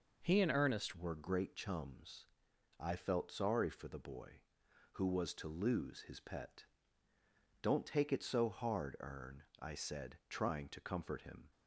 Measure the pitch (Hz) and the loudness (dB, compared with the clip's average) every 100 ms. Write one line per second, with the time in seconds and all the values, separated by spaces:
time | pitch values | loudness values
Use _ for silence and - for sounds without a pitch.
0 | _ _ - 196 180 131 143 107 - 85 | _ _ 4 6 6 4 4 2 -2 -4
1 | 85 78 78 92 95 - - 87 69 65 | -2 -2 2 2 2 -4 -2 -2 -2 -10
2 | - - - _ _ _ _ _ 78 90 | -14 -16 -18 _ _ _ _ _ -2 -2
3 | - 90 - - 101 117 90 - 73 76 | 2 0 0 0 2 4 2 -2 -8 -8
4 | 71 64 - - _ _ _ - _ - | -8 -10 -12 -18 _ _ _ -20 _ 0
5 | 95 92 85 - 80 80 107 110 65 - | 2 2 0 -4 -6 0 2 2 0 -8
6 | - - - 78 - - - _ _ _ | -12 -14 -8 -8 -8 -14 -20 _ _ _
7 | _ _ _ _ _ _ 104 139 - 147 | _ _ _ _ _ _ 2 2 2 0
8 | 147 139 - 123 117 104 117 104 69 71 | 2 0 2 4 4 2 0 2 0 -4
9 | 69 67 64 69 - - 76 78 - 73 | -8 -8 -10 -12 -16 -10 -8 -6 -4 -6
10 | 64 - _ - 107 76 73 - - 90 | -6 -12 _ 0 0 0 -4 -10 -4 -4
11 | - 71 - - - _ | -2 -6 -6 -14 -18 _